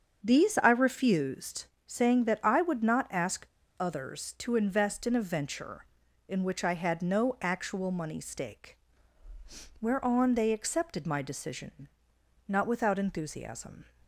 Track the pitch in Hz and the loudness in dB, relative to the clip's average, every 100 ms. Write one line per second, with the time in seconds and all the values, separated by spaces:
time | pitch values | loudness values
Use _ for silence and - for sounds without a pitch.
0 | _ _ 202 262 403 - 226 240 262 - | _ _ 4 6 6 6 6 6 4 4
1 | 254 170 135 - - - - _ - - | 2 4 2 -6 -10 -12 -16 _ -16 0
2 | 240 247 233 220 214 269 349 254 220 240 | 4 4 2 2 4 4 2 2 2 2
3 | - 185 180 - - _ _ _ 180 156 | 0 -2 -2 -4 -10 _ _ _ -4 -4
4 | 131 - - - - 233 202 202 202 - | -8 -10 -12 -8 -2 0 2 2 0 0
5 | 240 240 196 165 143 - - 101 - _ | 0 0 0 -2 -2 -8 -10 -14 -18 _
6 | _ _ - 190 185 185 180 175 180 170 | _ _ -6 -2 -2 0 -2 0 0 0
7 | 180 196 254 - 180 185 - 190 185 180 | 0 2 0 0 -4 -4 -4 -4 -4 -4
8 | 160 156 - - 123 - - - _ _ | -6 -8 -10 -8 -10 -10 -20 -20 _ _
9 | _ _ - - - - - - 220 269 | _ _ -18 -16 -16 -18 -20 -6 -2 0
10 | 247 240 254 240 220 220 - 330 339 170 | 2 2 4 4 2 0 -2 -2 -2 -6
11 | 151 143 139 143 156 127 - - 139 _ | -2 -4 -4 -8 -8 -10 -12 -16 -20 _
12 | _ _ _ _ - 196 202 240 233 202 | _ _ _ _ -2 0 0 2 2 2
13 | 196 - 151 - 110 - - - - _ | -2 -4 -8 -10 -12 -12 -14 -18 -20 _